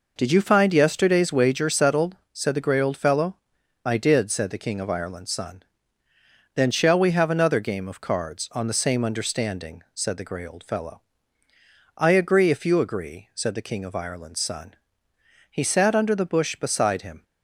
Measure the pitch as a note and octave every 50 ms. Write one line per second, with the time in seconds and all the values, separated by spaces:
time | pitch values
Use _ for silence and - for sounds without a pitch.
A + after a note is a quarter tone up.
0 | _ _ _ - C3 B2 D#3 G3 G3 - G#3 G3+ G3 G3 F3 D3+ C#3+ D#3 - -
1 | G3 F#3 F#3 F3 F3 - D3+ C3+ B2 B2+ C3 - D#3 D#3 - - D3+ C#3 C3+ D3+
2 | E3 F3+ - _ _ _ _ - - D#3 C#3 D3 C#3 D3 C3+ C3+ C#3 C3+ C#3 -
3 | - C#3+ C#3 C#3+ D#3+ F3+ F#3+ _ _ _ _ _ _ _ _ _ _ B2 A#2+ A2
4 | - D3+ D#3 C3 G2 G2+ - - G#2+ F2+ - G2 - A#2+ G#2 G2 F#2+ G2+ F#2 F2
5 | E2+ F2 F#2 F2 F#2 - - - F#2+ E2+ F2+ F#2 _ _ _ _ _ _ _ _
6 | _ _ _ _ _ _ _ _ _ _ _ C#3 C3 B2+ - - - D#3+ E3+ F3+
7 | F#3 F3+ E3+ F3 E3 D#3 E3 E3 E3 D#3+ C#3+ A2 G#2 A#2+ G2+ F#2+ F#2+ F#2+ F#2+ -
8 | - - A2 F2+ E2+ D#2 D#2 - - - - A#2+ A#2 A2+ G#2+ - - C#3+ B2+ B2
9 | A#2+ A2 A2 A2+ G#2+ - - - A2+ G#2+ F#2+ F2+ E2+ D#2+ E2 F2 _ _ _ -
10 | - A2 F#2 F2+ F#2+ - F#2+ F2 F2 E2 E2 F2 - - A2 F#2 E2 D#2+ - _
11 | _ _ _ _ _ _ _ _ _ _ _ _ _ _ _ _ _ _ _ -
12 | D#3+ E3 F#3 F#3+ F3 - F#3+ G3 F#3+ F3 C#3+ - - E3+ F3 F3 B2+ G2 A#2 G2
13 | E2+ D2 D#2 F2 - _ _ - - A#2 G2 A2+ - - A#2+ G2 F#2+ F#2 F#2+ F#2+
14 | E2+ F2 F2+ F2 E2 D#2+ F2+ - - - F2+ D#2 E2 F2+ _ _ _ _ _ _
15 | _ _ _ _ _ _ _ _ _ _ _ - C#3+ - - F#3+ F#3+ G#3+ A3 A3
16 | G#3+ G#3+ G#3+ G3 F#3 E3+ - D#3+ D#3 - - _ - C3 - - A#2 G#2 G2 F#2
17 | - F#2 D#2 D#2 _ _ _ _